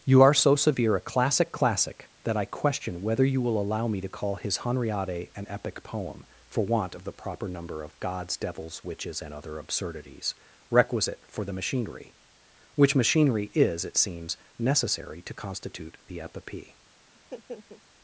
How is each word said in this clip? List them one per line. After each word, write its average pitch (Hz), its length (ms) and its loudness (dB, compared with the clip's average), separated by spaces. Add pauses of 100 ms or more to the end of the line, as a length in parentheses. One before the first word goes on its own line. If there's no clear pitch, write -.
You 131 200 10
are 139 100 10
so 143 220 6
severe 123 400 2
a 92 60 0
classic 135 500 0
classic - 580 0 (140)
that 110 120 -2
I 104 100 0
question 95 580 -4
whether 113 200 2
you 135 160 2
will 117 220 0
allow 107 260 0
me 104 140 0
to 92 80 -6
call 101 280 -4
his - 220 -4
'Henriade' 104 760 -2
an 104 140 -8
epic - 340 -8
poem, 95 420 -8 (220)
for 110 180 0
want 101 300 0
of 92 80 -12
the 98 80 -6
proper 95 380 -6
number 82 340 -8
of - 160 -14
gods, 92 380 -6
devils, 82 460 -8
witches 85 400 -8
and 76 100 -10
other 76 240 -10
absurdities, 78 760 -8 (340)
requisite 117 580 4
for - 180 -4
the 95 140 -6
machinery; 98 540 -4 (640)
which 143 200 6
machinery 123 600 4
is, 92 300 2
it - 120 -4
seems, 85 400 -2 (220)
necessary 92 640 -2
to - 100 -10
constitute 92 720 -10
the 87 160 -10
'epopee'. - 560 -10 (1300)